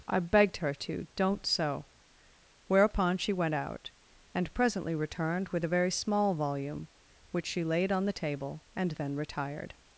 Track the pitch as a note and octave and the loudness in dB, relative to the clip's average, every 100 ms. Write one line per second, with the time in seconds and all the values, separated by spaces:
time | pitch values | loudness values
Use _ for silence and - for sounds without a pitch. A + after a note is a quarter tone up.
0 | - F#3+ E3+ G#3+ G#3 - D3+ D3 - F3 | 0 -2 4 6 6 2 -4 -2 -6 -6
1 | D#3+ - F#3+ G3 - - D3+ C#3+ D3 - | -6 0 0 0 -2 0 0 -2 -8 -20
2 | - - - - - - - F#3+ G#3 - | -20 -20 -20 -20 -20 -20 2 6 6 4
3 | F3+ F#3 - F#3 E3 D3+ C#3 - - - | 2 0 -2 0 0 0 -4 -8 -12 -20
4 | - - - F3+ F3 - B3 G3 D#3+ D#3+ | -20 -20 -8 -4 -2 2 2 2 -2 -2
5 | D3+ - D#3+ F3 F#3+ F3 D#3+ F3+ F3+ - | -4 -2 -2 -2 -2 -2 0 2 2 0
6 | - G#3 G3+ D#3+ C#3+ C#3+ C#3 D3+ D#3+ - | 0 2 2 2 0 -2 -4 -8 -12 -18
7 | - - - F3+ - F3+ D#3+ E3+ F#3+ F#3+ | -20 -20 -6 -4 -2 -2 0 2 2 2
8 | G3+ - D3+ C#3+ C#3 D3+ - - F3+ D3+ | 0 -2 -4 -4 -6 -8 -10 -2 -2 -2
9 | C#3+ C#3+ D3+ - C#3 D3 - - - | -4 -2 -4 -6 -6 -6 -10 -14 -20